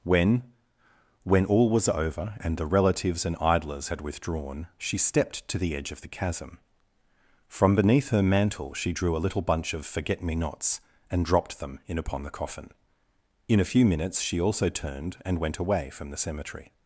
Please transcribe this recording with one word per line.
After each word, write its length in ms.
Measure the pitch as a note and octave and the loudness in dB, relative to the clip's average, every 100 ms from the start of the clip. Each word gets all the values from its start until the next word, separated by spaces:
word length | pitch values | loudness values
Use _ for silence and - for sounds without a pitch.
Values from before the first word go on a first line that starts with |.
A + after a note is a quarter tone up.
When 400 | E2+ F2+ F2+ B2 - _ _ _ _ _ _ _ | 4 4 6 2 0 _ _ _ _ _ _ _
when 220 | F2+ F#2 | 4 4
all 240 | F#2+ G#2 A#2+ | 6 4 6
was 180 | A2+ G#2 | 4 2
over, 460 | D#2+ D#2+ D2+ G2+ G#2 | 0 -2 -2 -8 -6
and 140 | E2 D#2 | -4 -2
the 80 | |
relatives 640 | D#2 F#2+ F#2+ F2+ F#2 E2 E2+ | 2 4 4 4 -2 -2 -4
and 100 | E2 | 0
idlers 500 | D#2+ E2 D2+ C#2+ C#2+ | 2 2 0 -8 -6
had 140 | D#2+ | -6
withdrawn, 680 | D2 - - E2 C#2 C#2+ E2+ _ | -8 -8 -6 -6 -6 -10 -12 _
she 200 | - G2+ | -6 -4
stepped 520 | - D3 - - - | 0 0 -2 -6 -8
to 100 | - | -4
the 160 | F2+ | -2
edge 160 | C#2+ C#2 | -4 -8
of 100 | D2+ | -12
the 60 | - | -14
chasm. 520 | - F#2 E2+ - D#2 _ _ _ _ _ _ _ _ _ | -6 -4 -4 -12 -16 _ _ _ _ _ _ _ _ _
From 260 | - G2 | 4 6
beneath 360 | G2+ G2+ C3+ - | 6 6 4 4
her 120 | G#2+ | 2
mantle 500 | F#2+ G2 G#2 - C#2 | 4 4 2 -2 -10
she 200 | - F2+ | -6 -4
drew 240 | E2 F2+ D#2+ | -2 0 0
a 60 | |
little 180 | F2+ G2 | -2 -2
bunch 320 | F2 E2 D#2+ | 0 0 -2
of 120 | D#2+ | -8
forget 380 | D2 - - G2 | -6 -6 -4 -4
me 140 | F2 D#2+ | -2 -2
nots, 420 | D#2 - - - _ _ _ | -4 -4 -8 -8 _ _ _
and 140 | F2+ | -2
dropped 340 | E2 F2 - - | 2 2 0 -12
them 220 | C#2 C2+ - | -12 -12 -8
in 120 | D#2+ | -6
upon 240 | - C#2 | -4 -6
the 80 | C#2+ | -8
coffin. 400 | - - - - _ _ _ _ _ _ _ - | -8 -10 -10 -16 _ _ _ _ _ _ _ 2
In 100 | G#2+ | 2
a 120 | F2+ | 4
few 160 | B2 A#2+ | 4 4
minutes 340 | D#2 F2+ - | 2 -2 -4
she 180 | - E2+ | -4 0
also 300 | F#2 G#2 F#2 | 0 0 -2
turned 480 | - D#2 C#2 E2 - | -2 -8 -8 -10 -10
and 140 | F#2 F2 | -4 -2
went 180 | D#2+ - | -2 -2
away 320 | F2+ F#2+ C2+ | -2 -2 -2
from 220 | - C#2+ | -12 -12
the 80 | C#2+ | -8
cemetery. 520 | - D2+ - - - _ | -6 -6 -10 -14 -18 _